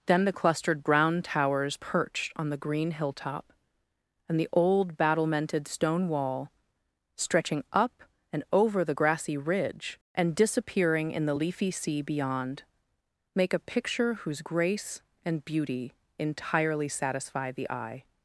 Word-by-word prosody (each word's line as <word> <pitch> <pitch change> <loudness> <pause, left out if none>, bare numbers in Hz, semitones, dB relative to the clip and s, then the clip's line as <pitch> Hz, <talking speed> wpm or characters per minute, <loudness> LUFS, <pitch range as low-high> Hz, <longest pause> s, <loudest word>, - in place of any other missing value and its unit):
Then 180 +1 +6
the 195 - +2
clustered 165 -3 +2
brown 155 +4 +5
towers 140 -3 +1
perched - - -2
on 160 -2 -3
the 145 - -3
green 155 +3 -2
hilltop, 145 -4 -5 0.8
and 160 -1 +1
the 160 - +1
old 180 -1 +4
battlemented 155 -1 +2
stone 170 +3 +1
wall, 135 -2 -2 0.7
stretching - - +1
up - - +2 0.3
and 150 -2 -3
over 200 -2 +5
the 155 -2 -1
grassy 155 0 +2
ridge 170 +7 -2 0.2
and 170 -3 +2
disappearing 190 -8 +3
in 155 -2 -1
the 145 - +1
leafy 180 +6 -1
sea 150 -4 -2
beyond, 135 -2 -3 0.7
make 185 -1 +2
a 180 - +3
picture 240 +2 0
whose 160 -5 -6
grace 170 +5 -1 0.2
and 165 -5 -2
beauty 140 -6 -3 0.2
entirely 150 +1 0
satisfy 135 -1 -3
the 130 +1 -7
eye. 125 +2 -7
155 Hz, 135 wpm, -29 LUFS, 145-175 Hz, 0.8 s, Then